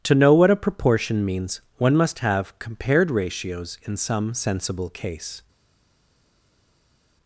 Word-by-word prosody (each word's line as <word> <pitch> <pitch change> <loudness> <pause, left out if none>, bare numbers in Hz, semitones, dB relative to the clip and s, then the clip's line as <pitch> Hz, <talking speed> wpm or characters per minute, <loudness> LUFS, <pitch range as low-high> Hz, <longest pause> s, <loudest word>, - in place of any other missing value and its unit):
To 145 - +5
know 140 +1 +8
what 175 +4 +7
a 205 - +6
proportion 115 - 0
means 95 -1 -5 0.2
one 125 +3 +3
must 165 0 +1
have 100 -2 -2
compared 140 - 0
ratios 90 -4 -5
in 105 -1 -7
some 110 +1 -3
sensible 95 -6 -4
case. 85 -2 -10
110 Hz, 125 wpm, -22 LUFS, 95-140 Hz, 0.2 s, know